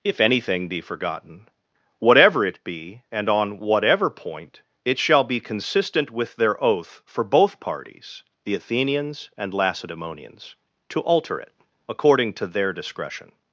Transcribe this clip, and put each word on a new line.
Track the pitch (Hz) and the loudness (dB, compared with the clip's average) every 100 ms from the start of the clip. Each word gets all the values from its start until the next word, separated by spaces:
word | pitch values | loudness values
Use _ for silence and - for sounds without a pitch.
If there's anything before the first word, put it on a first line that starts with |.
If | 104 - | -6 2
anything | 110 127 110 90 90 | 2 2 0 -4 -4
be | 87 | -8
forgotten, | - 80 87 80 82 85 107 _ _ _ _ _ | -8 -6 -6 -6 -12 -20 _ _ _ _ _ _
whatever | 113 123 190 160 98 | 6 8 8 6 -2
it | - | -4
be, | - 82 82 113 _ | -12 -12 -14 -18 _
and | 110 104 | -4 0
on | 104 101 101 | 2 0 -4
whatever | 107 107 107 196 107 | 0 2 4 2 0
point, | - - 78 80 _ _ _ 123 | -6 -12 -12 -16 _ _ _ -4
it | 127 | -2
shall | - 151 | 4 2
be | 123 123 | 4 -4
consistent | - 107 - 196 190 160 147 | -4 -8 -2 -2 0 -4 -4
with | 117 117 - | -4 -6 0
their | 110 101 | 0 2
oath | 123 98 82 - | 0 0 -4 -20
for | _ - | _ -6
both | 104 143 196 - | 2 4 4 0
parties, | - 76 - - - - _ _ - | -8 -8 -12 -20 -20 -20 _ _ -6
the | |
Athenians | 95 - 117 135 143 147 147 - - | -6 -2 -2 0 -2 -4 -10 -18 -10
and | 98 | -6
Lacedaemonians, | 98 95 87 85 82 82 76 64 - - - _ _ _ | 0 0 -2 -12 -10 -10 -12 -16 -20 -20 -20 _ _ _
to | 160 | -4
alter | - 170 - 71 | 0 0 0 -8
it, | - _ _ _ - | -8 _ _ _ -12
according | 110 147 135 117 | 2 4 4 2
to | 98 95 | -4 -4
their | 101 98 | -2 -2
discretion. | 85 - - 73 - 82 _ _ | -4 -10 -10 -10 -10 -18 _ _